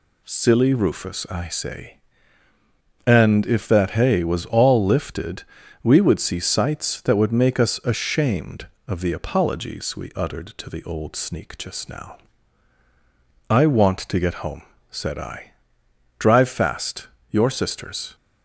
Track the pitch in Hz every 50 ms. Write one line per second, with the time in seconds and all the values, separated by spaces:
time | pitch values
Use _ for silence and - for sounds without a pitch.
0 | _ _ _ _ _ - - - - 120 117 120 127 135 135 123 104 82 73 -
1 | - 92 90 - - - 98 87 87 80 - - - 73 - - - - - _
2 | _ _ _ _ _ _ _ _ _ _ _ _ _ _ _ _ _ _ _ _
3 | _ 120 120 117 113 110 107 104 101 - 117 107 - - 113 104 95 - - 110
4 | 120 135 113 87 85 82 85 87 - - - 113 123 135 131 113 98 95 113 147
5 | - - - - - - 95 - - _ - - - - - _ - 117 135 185
6 | 208 156 107 - - - 95 87 - - - - 104 143 156 - - - - -
7 | _ - 113 101 107 107 117 120 127 131 127 - 120 110 - - - 123 107 -
8 | - - - - 151 131 104 80 - - - - - - _ _ _ - 98 85
9 | 92 90 78 - - - - 190 175 117 - - - 82 80 80 - - - -
10 | 92 - - - 90 82 - 80 82 - - - - - - 82 - 87 82 78
11 | 78 71 - - - - - - - _ - - - - - - - - - 50
12 | - - - _ _ _ _ _ _ _ _ _ _ _ _ _ _ _ _ _
13 | _ _ _ _ _ _ _ _ _ _ 110 123 151 156 135 110 104 95 95 -
14 | - - - 90 87 87 - - - - 71 71 - _ _ _ _ _ - -
15 | - 76 73 - - - - - - - _ _ _ _ _ _ _ _ _ _
16 | _ _ _ _ - 107 113 127 131 123 - - 101 73 58 - - - - -
17 | - - _ _ _ _ - 104 113 131 131 - 98 - - - - - - -
18 | - - - _ _ _ _ _